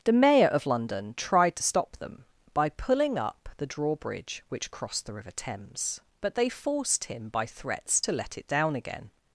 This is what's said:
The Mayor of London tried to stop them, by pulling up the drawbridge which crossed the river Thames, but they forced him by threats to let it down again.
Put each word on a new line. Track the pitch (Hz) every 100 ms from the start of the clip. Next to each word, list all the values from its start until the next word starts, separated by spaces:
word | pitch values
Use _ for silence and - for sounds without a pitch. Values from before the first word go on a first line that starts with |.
The | -
Mayor | 240 277 285 170
of | 143
London | 139 120 113 101 104
tried | - - 185 175 -
to |
stop | - 185 - -
them, | - - - _ _
by | - 151
pulling | - - 262 294 202
up | 107 - - -
the | 139
drawbridge | - 147 156 113 101 - - _
which | 135 -
crossed | - 104 - -
the |
river | 104 98
Thames, | - - 101 98 - - - _ _
but | - -
they | 247
forced | - 294 285 269 - -
him | 117 110
by | 113 110
threats | - 135 - - -
to | -
let | 143 104 -
it | -
down | 143 156 139
again. | - - 110 _ _